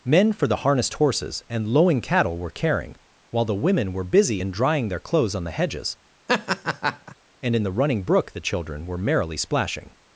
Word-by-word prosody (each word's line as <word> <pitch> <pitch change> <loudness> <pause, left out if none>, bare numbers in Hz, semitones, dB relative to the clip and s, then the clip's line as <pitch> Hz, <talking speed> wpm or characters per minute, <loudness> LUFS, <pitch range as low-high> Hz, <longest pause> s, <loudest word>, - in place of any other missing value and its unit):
Men 185 - +5
for 210 - 0
the - - -1
harnessed 135 -3 +2
horses 150 -5 0
and 115 -2 -3
lowing 150 +2 +4
cattle 85 -4 +1
were 85 -1 -6
caring, - - -2 0.3
While 115 0 0
the 105 -3 -2
women 155 - +1
were 95 0 -4
busy 100 - +3
in 95 +1 -4
drying 125 - +1
their 90 - -4
clothes 150 - +1
on 95 - -3
the 85 - -6
hedges, - - -3 1.5
And 120 -1 +1
in 110 - +1
the 95 - -2
running 125 -2 +1
brook - - +2
the - - -9
children 80 -1 -4
were 90 0 -6
merrily 90 -4 0
splashing. - - -2
110 Hz, 190 wpm, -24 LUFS, 90-140 Hz, 1.5 s, Men